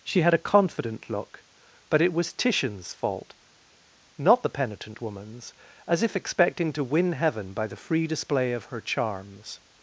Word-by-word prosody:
She 185 - +2
had 170 +1 +5
a 165 - +2
confident 170 - +2
look - - -7 0.5
(but 155 - +5
it 175 +2 +5
was 170 0 -1
Titian's 130 - 0
fault, - - -5 0.9
not - - +6
the - - +1
penitent 110 -4 -6
woman's), 110 +1 -10 0.3
as 170 0 +2
if 230 -3 +1
expecting 175 -3 +1
to 145 - -2
win 165 +7 +2
heaven 110 - -1
by 110 +2 -2
the - - -11
free 160 0 -1
display 140 -5 0
of 120 -4 -5
her - - -9
charms. 100 0 -5
140 Hz, 165 wpm, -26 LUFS, 110-170 Hz, 0.9 s, not